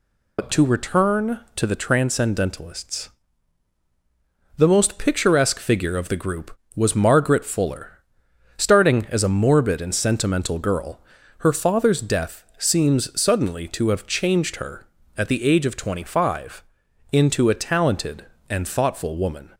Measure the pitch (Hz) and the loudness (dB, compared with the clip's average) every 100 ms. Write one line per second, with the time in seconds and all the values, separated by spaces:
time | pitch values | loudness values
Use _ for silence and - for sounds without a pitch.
0 | _ _ _ - - - 139 117 - 185 | _ _ _ -12 -2 2 2 2 0 0
1 | 196 208 220 233 - - 104 - - 127 | 2 0 -2 -6 -10 -6 -4 -4 0 0
2 | 127 - 117 104 95 - 82 78 - - | 0 0 -2 0 -2 -4 -14 -14 -12 -12
3 | - _ _ _ _ _ _ _ _ _ | -12 _ _ _ _ _ _ _ _ _
4 | _ _ _ _ _ - 160 190 202 - | _ _ _ _ _ 2 4 6 2 0
5 | - - 196 156 135 - - 110 87 90 | -2 2 2 4 2 -2 0 0 0 -4
6 | 90 92 95 82 - - _ - 110 104 | -4 -6 -4 -8 -10 -20 _ -2 0 4
7 | 104 147 147 143 - - 87 73 - _ | 4 4 4 -2 -2 -4 -4 -6 -16 _
8 | _ _ _ _ _ - - 202 180 123 | _ _ _ _ _ -8 4 6 6 2
9 | 107 113 104 98 117 151 117 80 85 90 | 0 -2 0 2 4 4 2 -4 -4 -2
10 | 110 113 101 92 - 82 101 90 - - | 0 0 0 -2 -2 -4 -2 -2 -4 -16
11 | _ _ _ _ - 147 175 208 233 170 | _ _ _ _ 0 2 0 2 2 0
12 | 107 98 80 - _ _ - 170 151 135 | -2 -4 -4 -12 _ _ -2 2 2 2
13 | - - - 226 107 85 85 - 113 101 | -2 -2 0 2 0 -4 -10 -2 0 0
14 | - - 180 185 156 - 71 - _ _ | -4 -4 0 0 -2 -6 -12 -12 _ _
15 | _ - 107 127 131 165 139 - 104 87 | _ -8 -4 0 2 2 0 -6 -8 -8
16 | 85 170 165 76 64 - _ _ _ _ | -4 -2 -2 -4 -10 -20 _ _ _ _
17 | - 143 143 - 117 104 - 170 160 95 | -2 2 2 4 2 2 -2 0 0 -2
18 | - 73 - _ _ 95 90 - 131 - | -6 -12 -20 _ _ -6 -4 -2 -2 -2
19 | 82 80 92 76 71 | -8 -2 -4 -4 -14